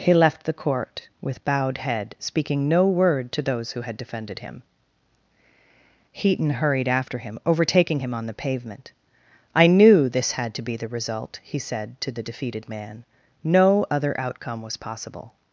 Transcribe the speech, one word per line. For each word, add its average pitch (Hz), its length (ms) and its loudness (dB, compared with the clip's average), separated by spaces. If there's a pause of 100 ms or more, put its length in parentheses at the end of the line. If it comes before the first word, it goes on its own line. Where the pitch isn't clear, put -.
He 175 140 4
left 160 300 4
the 160 80 -2
court - 500 -4 (180)
with - 240 -6
bowed 135 320 0
head, 113 400 -6
speaking 143 500 -2
no 175 200 4
word 175 460 0
to - 80 -4
those 123 320 -4
who 123 80 -6
had 117 160 -8
defended 110 420 -10
him. - 240 -14 (1500)
Heaton 180 380 0
hurried 135 380 0
after 127 320 -2
him, 110 260 -10
overtaking 165 540 2
him 123 160 -4
on 113 120 -6
the 113 160 -8
pavement. 127 520 -6 (640)
"I 170 100 8
knew 185 400 8
this 123 320 -2
had 117 160 -4
to - 60 -8
be 117 160 -6
the 113 100 -8
result," 113 560 -8
he - 160 -6
said 120 400 -8
to 131 140 -8
the 117 100 -8
defeated 110 460 -8
man. 107 340 -12 (400)
"No 190 480 4
other 143 260 0
outcome 123 440 -8
was 110 160 -10
possible. - 580 -12 (180)